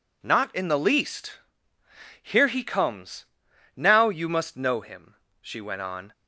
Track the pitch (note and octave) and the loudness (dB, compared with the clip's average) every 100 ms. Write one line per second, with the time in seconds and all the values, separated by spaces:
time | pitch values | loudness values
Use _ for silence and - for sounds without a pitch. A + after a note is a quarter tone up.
0 | _ _ G#2 F#3+ C4+ F#3 F#3 C#3+ E3+ C#4+ | _ _ 2 2 2 -4 0 2 2 2
1 | - - - - _ _ _ _ _ - | -2 -10 -14 -18 _ _ _ _ _ -20
2 | - - - A3 C#4 B3+ - G3 D#3 G2+ | -20 -20 0 2 4 0 -2 0 0 -2
3 | F#2 - _ _ _ _ _ - E3+ G#3+ | -14 -18 _ _ _ _ _ 0 4 6
4 | A3+ D#3+ E3 E3 D#3+ B2+ C3 A#2+ F#2+ F#2 | 4 0 -2 -2 -2 -4 -2 -2 -6 -18
5 | E2 _ _ _ - A2+ G#2 G2 F#2+ F#2 | -18 _ _ _ -12 -10 -6 -6 -6 -8
6 | G2+ _ | -12 _